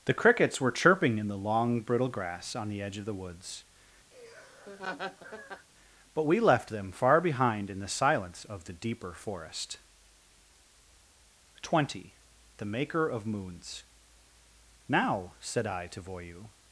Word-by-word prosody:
The - - +3
crickets - - +6
were - - +2
chirping 110 - +6
in 105 - -4
the 100 -1 -5
long 115 +4 +1
brittle 120 +3 +1
grass 90 -8 -7
on 105 - -6
the 100 -1 -6
edge 100 0 -7
of 105 - -9
the 110 - -5
woods, 95 -2 -11 2.5
but 155 - 0
we 170 +7 +4
left 220 - +5
them 100 -4 -8
far 125 - +6
behind 125 - +1
in 100 -1 -9
the 100 - -9
silence 85 -1 +1
of 100 -5 -13
the 95 - -12
deeper 95 -1 -7
forest - - -8 1.8
twenty - - -1 0.5
The 110 - -8
Maker 145 +9 -1
of 115 -4 -6
Moons.' 95 -6 -9 1.0
Now!' - - +1
said - - -2
I 90 -1 -5
to 95 +3 -13
Voyou. 90 +2 -14
105 Hz, 135 wpm, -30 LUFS, 95-120 Hz, 2.5 s, crickets